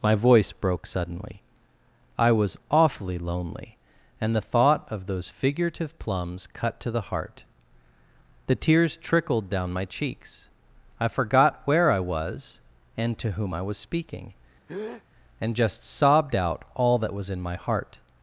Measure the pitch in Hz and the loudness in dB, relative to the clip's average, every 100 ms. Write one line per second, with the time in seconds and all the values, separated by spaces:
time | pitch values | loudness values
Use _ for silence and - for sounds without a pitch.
0 | 107 107 117 120 101 - 95 90 - 92 | 2 4 8 6 6 -2 -2 -2 -4 -4
1 | 85 87 - - _ _ _ _ _ _ | -4 -6 -10 -14 _ _ _ _ _ _
2 | _ - 120 113 101 - _ 156 160 - | _ 0 2 4 2 -2 _ 4 4 2
3 | 92 90 85 87 87 - - - _ _ | -6 -4 -2 -2 -4 -8 -12 -18 _ _
4 | _ _ 110 113 - 117 135 - - 107 | _ _ 0 0 2 4 4 2 -2 -8
5 | 95 92 - - 135 147 170 - 156 - | -4 -4 -6 -2 -2 0 -4 -4 -10 -8
6 | - 92 87 90 - - 117 - 120 113 | -4 -2 -2 -6 -12 -4 -4 -4 -4 -4
7 | - 85 - - - _ _ _ _ _ | -4 -6 -6 -14 -20 _ _ _ _ _
8 | _ _ _ - - 135 - 160 165 - | _ _ _ -14 -2 0 4 4 2 -2
9 | - 165 - 117 95 95 90 92 95 - | 0 0 2 -2 0 -2 -2 -4 -4 -4
10 | 147 113 - - - _ _ - - - | -6 -6 -14 -14 -18 _ _ -20 -20 -4
11 | 117 - 110 131 143 - - 156 170 101 | -2 -2 2 6 6 2 0 4 4 2
12 | 90 80 80 131 - - _ _ _ - | 0 -2 -2 -6 -12 -16 _ _ _ -4
13 | 117 113 113 90 101 85 95 104 - 170 | -4 -2 -4 -2 -4 -4 -4 -6 -6 -6
14 | 165 98 92 - _ _ _ 180 214 240 | -6 -12 -14 -20 _ _ _ -10 -10 -12
15 | _ _ _ _ 113 113 110 - - - | _ _ _ _ -6 0 0 0 -6 2
16 | 143 151 143 107 87 80 - - 123 123 | 4 4 2 0 0 -2 -8 -2 2 2
17 | 107 101 95 92 87 87 - 107 - - | 0 -4 -6 -6 -6 -6 -4 -4 -4 -20
18 | _ _ | _ _